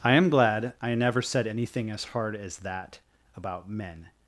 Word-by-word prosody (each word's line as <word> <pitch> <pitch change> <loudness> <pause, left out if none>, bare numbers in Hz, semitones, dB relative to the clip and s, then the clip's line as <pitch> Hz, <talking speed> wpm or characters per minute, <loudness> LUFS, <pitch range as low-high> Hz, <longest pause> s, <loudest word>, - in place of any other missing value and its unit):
I 120 - +7
am 175 +5 +8
glad 120 -4 +4
I 120 +1 -1
never 125 +1 +3
said 125 -1 0
anything 115 0 -3
as 105 - -5
hard 110 -3 -3
as 100 -4 -9
that 95 -1 -9 0.4
about 90 0 -9
men. 95 -6 -10
110 Hz, 180 wpm, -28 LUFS, 95-120 Hz, 0.4 s, am